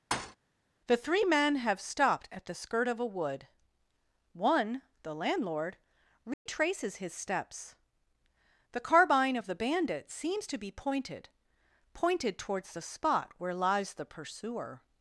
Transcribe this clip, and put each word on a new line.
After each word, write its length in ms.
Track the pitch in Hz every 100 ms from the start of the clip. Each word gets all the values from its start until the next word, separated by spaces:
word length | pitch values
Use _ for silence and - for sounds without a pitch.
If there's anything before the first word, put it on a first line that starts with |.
| _ - - - _ _ _ _ -
The 120 | 240
three 260 | 285 370
men 320 | 392 302 294 285
have 240 | 233 214
stopped 480 | - - 269 160 -
at 140 | 190
the 100 | -
skirt 340 | 175 - 226 247
of 120 | 226
a 60 | 240
wood; 420 | 190 147 139 - _ _ _ _ _ _ _ _
one, 480 | 170 220 320 202 254 _ _
the 140 | 160 151
landlord, 640 | 202 359 196 151 165 - _ _ _ _ -
retraces 720 | 277 - - 320 392 214 -
his 180 | 180
steps; 640 | - - 180 - - - - _ _ _ _ _ _ _ _ _
the 120 | 247
carbine 540 | - 330 359 269 262 247
of 100 | 202
the 80 |
bandit 560 | 175 233 349 302 151 -
seems 340 | - 311 415 -
to 100 | 254
be 140 | 202
pointed 560 | - 277 269 262 127 - _ _ _ _ _ _
pointed 420 | - 339 359 226 180
towards 380 | - 190 -
the 80 | 170
spot 500 | - - 320 220 135 -
where 160 | 180
lies 400 | 180 185 202 196
the 120 | - 147
pursuer. 760 | - 147 - 220 233 123 127 _ _